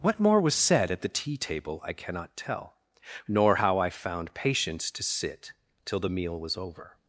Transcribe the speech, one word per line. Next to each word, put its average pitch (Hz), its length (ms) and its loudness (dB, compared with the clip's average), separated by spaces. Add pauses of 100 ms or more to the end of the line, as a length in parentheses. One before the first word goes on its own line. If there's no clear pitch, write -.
What 214 180 0
more 214 220 6
was 156 140 4
said 107 340 4
at 90 120 -2
the - 140 -4
tea 98 220 -4
table 78 460 -6
I 87 100 -6
cannot 87 420 -8
tell; - 380 -8 (540)
nor 104 300 6
how 95 200 4
I 90 140 2
found 85 420 -6
patience - 560 -2
to - 140 -10
sit - 480 -6 (340)
till 101 140 -2
the 95 100 -2
meal 87 320 -4
was 80 160 -6
over. 90 400 -12 (120)